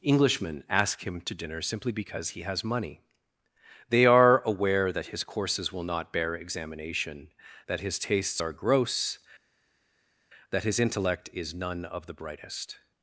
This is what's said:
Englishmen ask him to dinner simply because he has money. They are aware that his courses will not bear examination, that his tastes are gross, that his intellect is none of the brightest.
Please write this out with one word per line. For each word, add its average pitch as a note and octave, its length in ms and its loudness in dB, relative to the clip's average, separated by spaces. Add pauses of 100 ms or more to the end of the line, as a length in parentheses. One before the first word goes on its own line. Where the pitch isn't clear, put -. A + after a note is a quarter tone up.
Englishmen B2 640 2
ask - 380 0
him F2+ 160 -6
to - 140 -8
dinner E2 260 -8
simply A2+ 300 -4
because G#2 380 -6
he - 120 -10
has F#2+ 220 -6
money. A2 380 -4 (880)
They A#2+ 160 8
are B2 380 10
aware G2 480 2
that E2+ 160 -4
his - 160 -8
courses F#2+ 480 -4
will F#2 120 -6
not E2+ 300 -4
bear E2 200 0
examination, D#2+ 960 -8 (340)
that F2+ 140 -4
his F#2+ 180 -4
tastes - 420 -2
are E2 140 -2
gross, - 680 0 (1300)
that F#2+ 140 0
his A2 160 0
intellect G2 520 0
is E2 220 -8
none F2+ 320 -6
of E2+ 220 -10
the E2+ 60 -12
brightest. - 680 -12 (240)